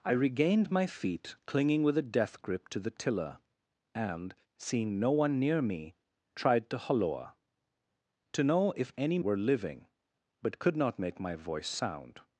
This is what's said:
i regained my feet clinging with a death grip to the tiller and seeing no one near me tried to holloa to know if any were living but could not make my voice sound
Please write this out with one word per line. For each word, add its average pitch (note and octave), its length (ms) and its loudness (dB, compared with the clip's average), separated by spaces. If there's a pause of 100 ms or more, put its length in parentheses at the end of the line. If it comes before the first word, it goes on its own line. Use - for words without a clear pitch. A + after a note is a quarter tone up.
i F#3 100 2
regained D3 580 4
my F#3 160 0
feet - 480 -6 (100)
clinging D3 380 2
with D3 140 4
a D#3 40 2
death A2+ 400 -2
grip - 280 -6
to - 100 -6
the G2 100 -4
tiller E2+ 480 -4 (560)
and F#2 400 -6 (240)
seeing A2 420 -2
no A#2+ 120 2
one D3 280 2
near D3+ 220 2
me F2+ 340 -4 (380)
tried A#2+ 380 2
to B2+ 60 -4
holloa D#2+ 580 -2 (1000)
to D3+ 100 2
know F3+ 320 4
if - 220 -4
any D#3+ 260 0
were G2+ 140 2
living G2 500 -2 (560)
but - 160 -4
could E3 180 2
not C3+ 220 0
make F2+ 220 -4
my F2+ 140 -4
voice D#2+ 340 -6
sound D2 520 -6 (180)